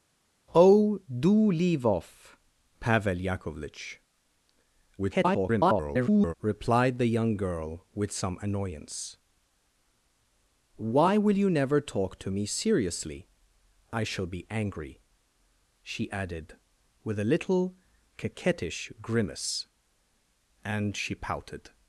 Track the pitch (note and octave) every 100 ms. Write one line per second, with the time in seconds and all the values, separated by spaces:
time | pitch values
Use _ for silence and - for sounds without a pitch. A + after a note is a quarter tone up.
0 | _ _ _ _ _ E3 F#3+ G#3 G#3 G3+
1 | - B2 D#3 G#3+ A3 E3 F3+ D#3+ A#2+ F#2
2 | - - - - _ _ _ _ A#2 A2+
3 | G2 F2+ F#2 F#2+ E2+ D2+ D2 - - -
4 | _ _ _ _ _ _ _ _ _ -
5 | G2 F#3+ F3 F#3 F#2+ G#2+ F3 G2 D2 B2
6 | B2 G#3 G3+ - G#2+ G2+ A#2+ A#2+ B2+ B2
7 | A#2+ A2+ A2+ G2+ F#2+ E2+ D#2 E2+ _ G2+
8 | G#2 - G2 F2+ G2+ G2+ G2 D2+ - -
9 | - - _ _ _ _ _ _ _ _
10 | _ _ _ _ _ _ _ - A2 B2+
11 | F3 G#3+ G#3 G3 G3+ D#3 C3+ D3 C#3+ G#2
12 | F#2+ - G2+ G2 G#2 - A3 G3+ F#2 -
13 | D#2 C#2+ - _ _ _ _ _ _ A2+
14 | A2 - F2+ F2 - A2 G#2 E2+ D2 -
15 | _ _ _ _ _ _ _ _ - -
16 | A2 G2+ F#2+ E2 D#2 - _ _ _ _
17 | A2+ G#2+ G#2 E3 - F#3 F3+ - _ _
18 | _ - - - F#3 F3 E2 - - -
19 | G#2+ A2+ F#2+ C#2 - - - _ _ _
20 | _ _ _ _ _ _ G2+ G#2+ G#2 F#2+
21 | - G2 - D2 - - - _